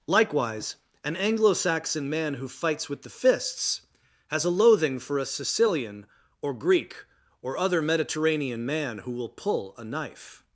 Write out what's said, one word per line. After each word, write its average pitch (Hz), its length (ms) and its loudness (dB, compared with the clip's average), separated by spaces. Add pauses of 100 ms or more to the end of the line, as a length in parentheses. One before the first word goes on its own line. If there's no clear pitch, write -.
Likewise, 139 680 2 (260)
an 151 120 -2
Anglo 214 380 4
Saxon 160 560 0
man 156 260 -2
who 127 120 -8
fights 156 420 -4
with 139 140 -8
the 120 60 -14
fists - 720 0 (460)
has 151 180 -2
a 180 40 2
loathing 175 500 6
for 143 180 -4
a 135 80 0
Sicilian 127 800 -2 (360)
or 143 120 -2
Greek 143 520 -2 (360)
or 131 160 -4
other 180 240 2
Mediterranean 151 840 0
man 135 340 -4
who 127 120 -8
will 120 180 -6
pull 123 480 -4
a 117 60 -12
knife. 123 600 -10 (120)